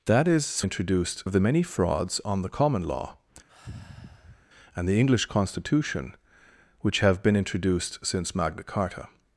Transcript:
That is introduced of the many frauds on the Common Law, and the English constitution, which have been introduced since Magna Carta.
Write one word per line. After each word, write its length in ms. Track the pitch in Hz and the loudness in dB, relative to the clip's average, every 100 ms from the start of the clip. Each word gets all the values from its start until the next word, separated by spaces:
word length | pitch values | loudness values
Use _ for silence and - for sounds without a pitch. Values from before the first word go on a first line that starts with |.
That 220 | - 113 170 | 4 2 4
is 340 | 160 147 - | 2 0 -2
introduced 680 | 98 - 90 92 87 - | -4 -2 0 0 0 -4
of 80 | 95 | 0
the 80 | 95 | 2
many 240 | 101 156 | 4 2
frauds 560 | 175 - 87 80 92 - | 0 0 0 0 -2 -6
on 160 | 104 98 | -4 -4
the 80 | 92 | -4
Common 340 | - 147 113 | 0 0 2
Law, 340 | 82 67 - - _ - _ - - - - - - - - - _ - - - | -2 -4 -6 -12 _ -20 _ -20 -16 -16 -16 -18 -20 -20 -20 -20 _ -20 -12 -4
and 100 | 90 | 2
the 120 | 101 | 4
English 260 | 135 123 | 4 4
constitution, 880 | - 107 95 - - 147 - - 64 - _ _ - _ _ _ | 2 0 0 -4 0 0 0 -6 -8 -14 _ _ -20 _ _ _
which 220 | 107 - | -2 2
have 200 | 104 95 | 2 4
been 140 | 110 | 4
introduced 680 | 104 95 98 95 90 - - | 2 2 0 2 0 -2 -8
since 280 | - 95 85 | -4 -4 -4
Magna 300 | 92 82 85 | -2 -4 -4
Carta. 460 | - 107 92 - - _ _ | -6 -4 -4 -6 -16 _ _